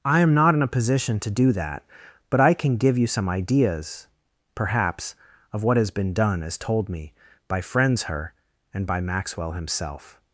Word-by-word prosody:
I 165 - +4
am 165 -3 +6
not 155 +3 +6
in 150 - +2
a 140 - +2
position 125 -2 0
to 105 - -5
do 125 +4 +4
that, 75 - -6 0.5
but 130 - +3
I 160 +5 +7
can 145 -7 0
give 130 +3 +3
you 120 -1 +3
some 110 -4 0
ideas 90 - -1 0.5
perhaps - - -2 0.4
of 105 - -5
what 120 +3 +3
has 110 -4 +2
been 95 -2 -4
done 100 -4 +1
as 85 +2 -4
told 110 +3 -2
me 80 -4 -10 0.4
by 95 0 -2
friends 125 +3 +1
her 80 0 -7 0.4
and 100 0 -5
by 90 -1 -2
Maxwell 90 -2 -4
himself. 85 -2 -6
105 Hz, 185 wpm, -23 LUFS, 90-130 Hz, 0.5 s, I